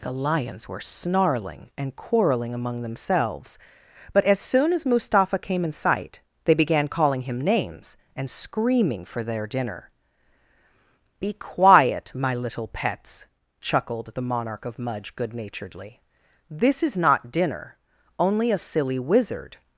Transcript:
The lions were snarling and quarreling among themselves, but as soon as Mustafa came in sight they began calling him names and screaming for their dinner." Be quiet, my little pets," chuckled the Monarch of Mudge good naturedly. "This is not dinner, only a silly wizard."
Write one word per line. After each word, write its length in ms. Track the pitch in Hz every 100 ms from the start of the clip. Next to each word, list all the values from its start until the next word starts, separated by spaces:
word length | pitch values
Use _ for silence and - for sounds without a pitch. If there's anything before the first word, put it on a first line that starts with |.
The 100 | 131
lions 560 | 131 139 160 120 110 -
were 140 | 92
snarling 880 | - - 170 190 185 127 95 73 - -
and 180 | 139
quarreling 600 | - - 226 180 123 120
among 260 | 120 120 120
themselves, 760 | 117 113 - 180 113 73 - - - - _ - -
but 120 | 202
as 140 | 196 196
soon 340 | - 254 311
as 120 | 339
Mustafa 520 | 262 240 - 202 185 190
came 240 | - 185
in 120 | 170
sight 480 | - 180 117 - - _ _
they 100 | -
began 340 | 151 156 156 147
calling 340 | - 147 131
him 180 | 127 120
names 560 | 151 220 101 80 - - _
and 160 | - 135
screaming 760 | - - - 233 254 180 101
for 180 | 87 120
their 200 | 113 110
dinner." 460 | 107 131 120 90 - _ _ _ _ _ _ _ _ _ _ _ _ _
Be 140 | 202
quiet, 800 | - - - 190 180 127 95 -
my 180 | 131 135
little 360 | 123 123 - 110
pets," 580 | - 123 95 - - - _ _ _
chuckled 540 | - 143 - 117 110
the 60 | 127
Monarch 440 | 123 120 113 107
of 140 | 123 113
Mudge 380 | 120 107 101 -
good 160 | 117
naturedly. 680 | 117 104 - 95 87 101 - _ _ _ _ _
"This 320 | 151 247 277
is 160 | 320 185
not 360 | 165 139 120
dinner, 440 | 160 175 87 - - _ _ _ -
only 360 | 185 214 240
a 60 | 196
silly 420 | - 160 131 131
wizard." 560 | 127 220 220 90 67 - _